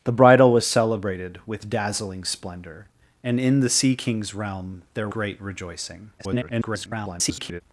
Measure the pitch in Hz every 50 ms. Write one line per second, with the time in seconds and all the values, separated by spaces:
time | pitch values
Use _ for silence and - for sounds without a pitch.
0 | _ 127 120 127 131 123 127 127 131 123 120 117 - - - 120 113 113 113 107
1 | 101 101 92 90 90 90 90 - - 113 110 104 - 104 117 110 104 104 101 -
2 | 110 98 92 92 90 - - - - 95 90 90 90 85 78 87 104 _ _ _
3 | _ _ _ _ - 123 120 123 131 127 135 139 131 120 - - - 131 127 -
4 | - 127 113 110 104 98 - 101 107 101 95 95 92 92 95 90 - _ _ 117
5 | 107 104 98 113 104 101 92 - 98 101 95 - 92 87 82 - - - 85 85
6 | 104 107 _ _ - 98 113 123 123 - 117 113 110 113 107 101 - - 113 110
7 | 104 98 90 87 - - - - - - 87 87 _ _